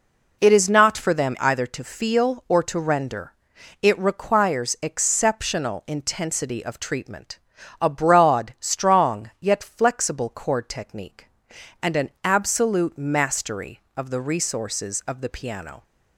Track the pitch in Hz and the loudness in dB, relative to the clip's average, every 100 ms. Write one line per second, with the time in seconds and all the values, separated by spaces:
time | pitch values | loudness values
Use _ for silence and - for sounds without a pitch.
0 | _ _ _ _ 208 208 185 214 214 - | _ _ _ _ 6 6 6 6 6 4
1 | - 156 135 123 131 131 123 - - - | -2 0 -2 0 0 0 -4 -8 -14 -6
2 | 226 226 247 247 _ 175 165 175 156 143 | 0 2 0 -2 _ 0 0 -4 -2 -2
3 | 135 107 82 _ _ _ - _ 202 180 | -2 -8 -12 _ _ _ -20 _ 2 2
4 | 190 - - 220 196 135 120 - 160 - | -2 -2 0 2 2 0 -4 -6 -6 -4
5 | - - 220 220 - 170 127 98 - 147 | -2 2 0 0 -6 -4 -4 -6 -6 -6
6 | - - 160 - 143 120 - - - 135 | -6 -6 -6 -6 -6 -6 -8 -10 -8 -6
7 | - 73 - - _ _ - - 160 143 | -8 -18 -16 -20 _ _ -20 -2 -2 2
8 | 160 175 160 120 113 - - - 190 190 | 6 8 8 4 -2 -10 -8 0 4 4
9 | 147 104 113 _ 185 202 - _ 226 240 | 4 -2 -12 _ 0 0 -2 _ 0 2
10 | - 139 117 - - 127 - - 104 110 | -6 -4 -6 -6 -4 -4 -4 -14 -12 -14
11 | 92 _ _ _ _ - - _ 170 156 | -14 _ _ _ _ -20 -20 _ -2 -2
12 | 135 _ 185 196 196 - 226 190 170 - | -4 _ 0 0 0 0 0 2 -2 -4
13 | 143 147 135 - - 101 67 - _ - | -2 0 0 -2 -6 -8 -8 -16 _ -10
14 | 131 127 131 170 - 117 107 - 104 101 | -6 -6 -4 -4 -4 -6 -6 -8 -6 -8
15 | - 127 127 - 127 101 80 69 _ _ | -8 -8 -10 -10 -10 -10 -12 -18 _ _
16 | _ | _